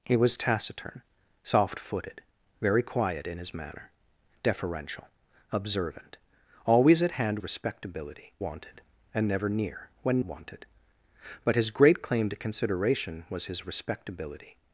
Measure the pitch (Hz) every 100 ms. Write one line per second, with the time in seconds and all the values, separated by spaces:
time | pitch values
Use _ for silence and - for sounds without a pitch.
0 | - 123 120 - - 113 - - - -
1 | _ _ _ _ - 110 98 - - 98
2 | - - _ _ _ _ 104 110 117 123
3 | 101 80 87 85 87 85 73 - - _
4 | _ _ _ _ 117 98 90 82 73 -
5 | - _ _ _ _ 107 101 95 85 -
6 | - - _ _ _ - - 117 135 165
7 | 175 - 110 107 92 - 110 - - 82
8 | 73 76 - _ 90 76 - - _ _
9 | _ 113 107 98 101 107 101 - - _
10 | 131 127 95 73 - - - _ _ _
11 | _ _ - - - 117 110 - 143 175
12 | - 120 104 - 110 - 113 92 104 135
13 | - 82 - 92 - 87 87 - - 104
14 | - 85 78 73 - _ _